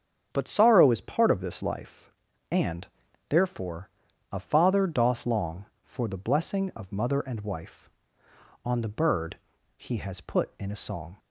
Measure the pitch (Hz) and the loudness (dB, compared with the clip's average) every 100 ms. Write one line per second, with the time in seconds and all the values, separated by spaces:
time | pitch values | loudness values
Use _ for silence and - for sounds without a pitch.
0 | _ _ _ 139 - - 233 214 143 113 | _ _ _ -4 -2 4 6 8 6 4
1 | - - 226 104 92 - 92 87 - - | -2 0 2 2 -2 -4 -4 -6 -10 -20
2 | - _ _ _ _ 185 110 85 - _ | -20 _ _ _ _ -2 -2 -4 -12 _
3 | _ _ _ 156 185 - 92 85 98 _ | _ _ _ 2 2 -4 -6 -8 -12 _
4 | _ _ _ - - 151 180 196 190 143 | _ _ _ -10 0 4 4 4 0 2
5 | 120 123 123 113 85 85 104 _ _ - | 2 0 -2 0 -2 -8 -14 _ _ -4
6 | 113 95 104 147 - 196 190 - 95 98 | -4 -4 0 0 0 -2 -4 -6 -8 -4
7 | 123 139 135 113 104 85 - - _ _ | -2 -2 -2 -6 -4 -6 -8 -18 _ _
8 | _ _ _ - - _ 123 123 107 107 | _ _ _ -20 -20 _ -4 -2 -2 -2
9 | 156 90 82 - _ _ _ _ - 117 | 0 0 -4 -10 _ _ _ _ -6 -4
10 | 92 90 - 196 - - 98 104 - 92 | -4 -8 -2 -2 -2 -6 -8 -6 -6 -6
11 | 80 95 _ | -10 -16 _